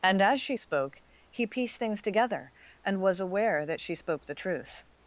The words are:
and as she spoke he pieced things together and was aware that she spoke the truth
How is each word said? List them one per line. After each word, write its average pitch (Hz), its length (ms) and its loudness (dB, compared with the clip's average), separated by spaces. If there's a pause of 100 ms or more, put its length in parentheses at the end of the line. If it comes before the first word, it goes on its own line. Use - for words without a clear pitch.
and 190 160 4
as 233 220 6
she 262 160 -2
spoke 143 460 -2 (280)
he 240 160 -2
pieced 240 300 -4
things 214 240 -4
together 208 540 0 (320)
and 196 160 0
was 185 180 2
aware 185 460 0
that 160 160 -4
she 165 160 -4
spoke - 300 -4
the 147 100 -8
truth - 480 -6 (220)